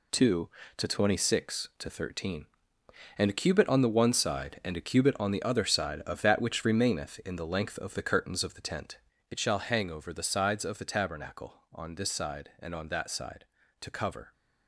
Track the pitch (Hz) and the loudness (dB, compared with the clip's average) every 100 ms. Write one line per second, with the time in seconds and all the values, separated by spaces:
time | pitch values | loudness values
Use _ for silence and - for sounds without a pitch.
0 | _ - 127 87 85 - - - 107 - | _ 4 6 6 0 -10 -20 -6 -4 2
1 | 101 95 - 110 - - - _ - - | 2 2 2 0 0 -10 -10 _ -12 -8
2 | 80 - 95 80 71 _ _ _ _ - | -8 -6 -6 -6 -10 _ _ _ _ -20
3 | - - 104 - 180 190 - 135 123 110 | -18 0 0 4 4 6 6 6 6 6
4 | 117 123 - 69 67 - - 87 - 127 | 4 4 0 -2 -6 -10 -6 -6 2 4
5 | 135 - 101 98 113 120 98 - 73 76 | 4 2 0 0 0 0 2 0 0 -6
6 | - 87 104 107 117 - 113 110 123 82 | -6 2 4 4 2 0 2 4 4 2
7 | 71 - - 87 82 92 104 - - - | -4 -10 -8 -6 -2 -2 -2 -6 -6 -6
8 | - 95 - 92 - - - 80 - - | 0 0 0 -4 -4 -6 -8 -8 -8 -20
9 | _ _ _ - - 101 - 117 92 78 | _ _ _ -4 0 0 0 0 0 -6
10 | 87 82 - 101 98 104 87 104 95 107 | -8 -6 -2 2 2 2 -4 -6 -2 -2
11 | 95 78 71 - - - _ - 82 82 | -2 -4 -12 -12 -14 -16 _ -12 -12 -6
12 | 95 - 78 73 71 - 85 85 78 85 | -6 -4 -6 -6 -12 -14 -10 -8 -4 -6
13 | - - - - _ _ _ _ - - | -4 -6 -8 -12 _ _ _ _ -14 -4
14 | 104 - - _ _ _ | -4 -6 -16 _ _ _